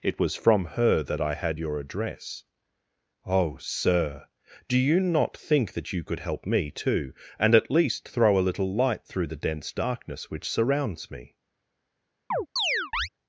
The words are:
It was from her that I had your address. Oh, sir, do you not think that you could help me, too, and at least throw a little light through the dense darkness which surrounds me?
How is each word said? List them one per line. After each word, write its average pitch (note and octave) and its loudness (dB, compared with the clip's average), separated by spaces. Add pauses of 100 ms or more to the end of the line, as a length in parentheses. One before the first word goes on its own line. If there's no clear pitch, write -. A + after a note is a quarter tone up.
It - -2
was E2+ 2
from G#2 2 (100)
her G#2+ 2
that D2+ -4
I D2+ 0
had D#2+ -4
your D2+ -4
address. F2+ -8 (800)
Oh, F2+ 2
sir, E2 0 (420)
do B2+ 2
you C#3+ 2
not E3 0
think C3+ 2
that - -6
you F2 -2
could D#2+ -4
help E2 -4
me, F#2 0
too, E2+ -2 (260)
and A2 4
at A2+ 4
least D3+ 0
throw G#2 4
a F#2 2
little F#2+ -2
light A#2+ 0
through F2+ -2
the D#2 -8
dense D#2 -4
darkness G2+ -6
which - -8
surrounds A#2+ -2
me? B1 -14 (1900)